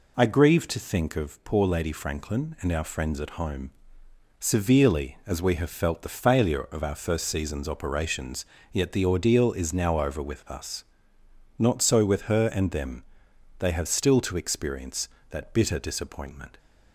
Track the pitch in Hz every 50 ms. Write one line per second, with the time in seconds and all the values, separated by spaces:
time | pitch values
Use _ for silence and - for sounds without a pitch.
0 | _ _ _ - 123 113 101 131 147 147 165 165 - - - 110 - - - 90
1 | 80 76 - 80 76 73 - _ _ - 113 104 101 92 87 82 80 78 78 -
2 | - 73 71 71 - - 104 123 151 156 160 - - 87 85 80 78 - - -
3 | 78 78 76 71 76 - - - 85 76 71 67 67 65 _ _ - - - -
4 | - - - _ _ _ _ _ - - - 110 98 117 131 139 139 120 85 73
5 | 69 65 - - _ - 92 82 90 92 87 73 85 80 - - 95 85 82 -
6 | - - - - - 127 127 131 110 85 73 67 65 - - 78 76 76 76 -
7 | - - 85 82 - - - 82 78 73 73 71 69 76 73 - - 69 69 76
8 | 80 78 - - 65 64 64 - - _ - - - _ - 98 87 - - 101
9 | 95 92 92 90 87 113 117 120 123 117 - 87 87 78 87 90 87 85 82 78
10 | 73 71 71 76 71 73 69 - - - 67 64 - - - - _ _ _ _
11 | _ _ _ _ - - - - - _ _ - 113 120 120 - - - 123 113
12 | 107 95 98 95 - - 107 110 113 113 - 95 98 87 - 76 69 64 62 62
13 | - - - - _ _ _ _ - - - - 95 90 82 87 85 - - -
14 | - 139 135 123 - - 90 85 - - - - - 71 67 65 64 64 - -
15 | - - - _ _ _ - 76 - - - 113 107 - 92 71 - 80 - -
16 | 80 71 - - 71 69 73 71 - - - - _ _ _ _ _ _